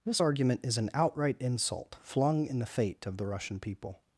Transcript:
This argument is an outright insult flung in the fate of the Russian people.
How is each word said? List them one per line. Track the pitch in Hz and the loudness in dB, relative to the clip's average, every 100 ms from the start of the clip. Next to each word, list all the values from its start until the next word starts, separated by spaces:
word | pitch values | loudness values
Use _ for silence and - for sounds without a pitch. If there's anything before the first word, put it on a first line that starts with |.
This | 220 233 | -2 2
argument | 165 139 127 123 | 2 4 4 2
is | 135 117 | 0 0
an | 110 | 0
outright | 143 120 - 147 - | 2 0 2 0 0
insult | 127 120 - 90 - - | -2 -2 -2 -4 -8 -16
flung | - 135 139 156 151 | -4 2 4 2 0
in | 131 | -2
the | |
fate | 110 - 104 - | -2 0 0 -2
of | 101 95 | -8 -4
the | 101 | -4
Russian | 98 - 95 | -4 -6 -6
people. | 107 95 98 95 _ | -6 -8 -10 -12 _